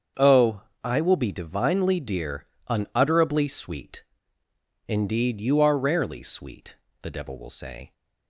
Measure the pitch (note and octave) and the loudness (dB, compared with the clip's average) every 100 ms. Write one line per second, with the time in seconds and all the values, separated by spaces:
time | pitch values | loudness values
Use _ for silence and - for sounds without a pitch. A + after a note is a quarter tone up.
0 | _ - C#3 C3+ A#2 G#2 _ _ B2 B2+ | _ 2 6 8 6 0 _ _ -4 -2
1 | E3+ F3 A#2 E2+ E2 F#2+ B2 F#3+ F#3 F#3 | 2 2 2 -2 -6 0 0 2 0 -2
2 | A#2+ F#2 D2+ C#2+ _ _ - A2+ G#2 A#2 | -2 -4 -4 -8 _ _ -4 -4 0 2
3 | C3+ E3 D#3 D3+ D3 - - D2+ - - | 2 4 2 2 0 -4 -6 -8 -10 -16
4 | _ _ _ _ _ _ _ _ - G#2 | _ _ _ _ _ _ _ _ -4 -2
5 | G2+ A2 B2 G#2 A2+ D3 D3+ D3 C3+ E3+ | 0 0 0 -2 0 2 4 2 0 -2
6 | G2+ C2 - - C#2 A#1 - - _ _ | -4 -6 -8 -8 -10 -14 -18 -20 _ _
7 | E2 D2 C#2 C2 A#1 - C#2 A#1+ C2+ _ | -10 -8 -8 -10 -8 -8 -8 -12 -16 _
8 | _ _ | _ _